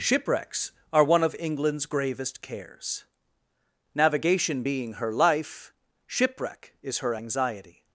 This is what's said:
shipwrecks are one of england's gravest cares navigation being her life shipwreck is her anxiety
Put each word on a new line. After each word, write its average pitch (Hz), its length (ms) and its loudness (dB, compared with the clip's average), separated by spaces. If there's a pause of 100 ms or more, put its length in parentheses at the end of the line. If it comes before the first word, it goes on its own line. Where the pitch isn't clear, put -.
shipwrecks - 680 -2 (200)
are 151 120 6
one 165 200 6
of 160 140 0
england's 151 480 -2
gravest 135 560 -4
cares - 640 -10 (920)
navigation 151 720 2
being 123 320 -4
her 113 180 -4
life 156 640 0 (320)
shipwreck - 680 -4 (100)
is 135 160 -6
her 120 160 0
anxiety 110 680 -4 (120)